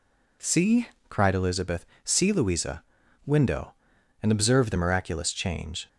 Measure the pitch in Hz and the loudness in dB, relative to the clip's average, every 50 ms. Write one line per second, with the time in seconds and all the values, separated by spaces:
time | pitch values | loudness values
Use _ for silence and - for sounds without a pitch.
0 | _ _ _ _ _ _ _ _ - - - 160 180 214 226 240 233 - _ _ | _ _ _ _ _ _ _ _ -6 0 0 2 4 4 2 2 2 -2 _ _
1 | _ _ - - 101 95 92 92 92 90 90 95 90 87 87 82 - _ _ _ | _ _ 0 2 2 4 4 2 0 0 -2 -2 -4 -4 -6 -6 -8 _ _ _
2 | _ - - - 175 196 214 190 120 95 87 78 - - 69 - _ _ _ _ | _ -2 0 0 2 2 2 0 0 0 -2 -2 -4 -6 -10 -12 _ _ _ _
3 | _ _ _ _ _ 139 147 151 139 92 73 65 - - _ _ _ _ _ _ | _ _ _ _ _ 0 2 2 4 2 0 -4 -6 -12 _ _ _ _ _ _
4 | _ _ _ _ - 107 110 104 98 110 127 135 127 107 - 87 85 87 92 92 | _ _ _ _ 0 0 2 2 2 2 4 2 2 2 0 0 0 0 0 -2
5 | - - 87 80 85 - - - - 95 85 82 80 80 80 - - _ _ | -2 -4 -8 -6 -6 -6 -6 -4 -6 -6 -6 -6 -8 -10 -10 -12 -12 _ _